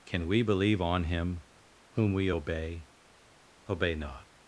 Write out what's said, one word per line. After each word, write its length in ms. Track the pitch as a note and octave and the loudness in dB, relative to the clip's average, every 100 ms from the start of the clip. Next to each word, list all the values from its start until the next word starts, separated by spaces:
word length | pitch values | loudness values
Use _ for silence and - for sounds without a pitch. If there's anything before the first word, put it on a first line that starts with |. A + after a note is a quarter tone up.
Can 200 | - F#2 | -4 -4
we 160 | E2 A2 | 2 2
believe 400 | G#2+ F#2+ G#2 G#2 | 2 2 4 2
on 240 | F2 F2+ | 2 2
Him, 380 | E2 E2+ F2 F2 - - - - - | 0 -2 -2 -4 -12 -20 -20 -20 -8
Whom 220 | - G#2+ | 0 2
we 160 | F#2+ F#2+ | 2 0
obey 560 | E2+ D2+ D#2+ D#2+ E2+ - - - - - - - - - | 0 -2 -4 -6 -8 -14 -20 -20 -20 -20 -20 -20 -20 -6
obey 280 | F2 F2+ | 0 0
not 340 | D#2 D2 C2 - - | 0 -6 -10 -18 -20